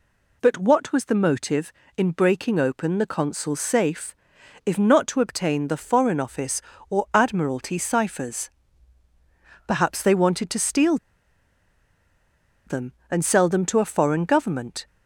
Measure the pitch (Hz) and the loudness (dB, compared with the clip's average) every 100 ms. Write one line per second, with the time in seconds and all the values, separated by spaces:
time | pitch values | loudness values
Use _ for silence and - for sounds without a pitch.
0 | _ _ _ _ - 180 190 208 - 277 | _ _ _ _ 0 2 2 2 2 -4
1 | - 202 190 139 - 147 160 _ _ - | 0 2 2 0 0 -4 -4 _ _ -2
2 | 190 165 185 196 - 190 131 - 160 190 | -2 2 2 2 0 0 0 -2 -4 -2
3 | 214 - 147 - 156 147 - 240 165 165 | -2 -2 -4 -4 -6 -6 0 0 0 -2
4 | - _ _ _ - - - 190 208 294 | -14 _ _ _ -20 -8 -4 0 4 4
5 | 220 269 233 - 170 147 143 156 - 240 | 2 -2 -4 -2 -2 -2 -2 -4 0 0
6 | 254 156 131 - 131 - - - - 196 | 2 -2 -4 -8 -8 -8 -10 -20 -6 -4
7 | - 214 247 190 143 127 - 175 - 233 | 0 2 2 0 -2 -4 -6 -6 -2 -2
8 | 214 - 127 - - _ _ _ _ _ | -2 -6 -8 -8 -12 _ _ _ _ _
9 | _ _ _ _ _ - - 165 175 - | _ _ _ _ _ -20 -6 -2 0 0
10 | 196 190 180 180 208 220 - - 311 311 | 2 4 2 0 -6 -4 -2 2 2 2
11 | _ _ _ _ _ _ _ _ _ _ | _ _ _ _ _ _ _ _ _ _
12 | _ _ _ _ _ _ _ 131 123 _ | _ _ _ _ _ _ _ -8 -8 _
13 | _ 175 - 202 180 185 185 226 208 - | _ -2 2 4 4 2 0 0 0 0
14 | 147 156 170 294 220 139 120 - - _ | 0 0 2 0 0 -6 -8 -14 -18 _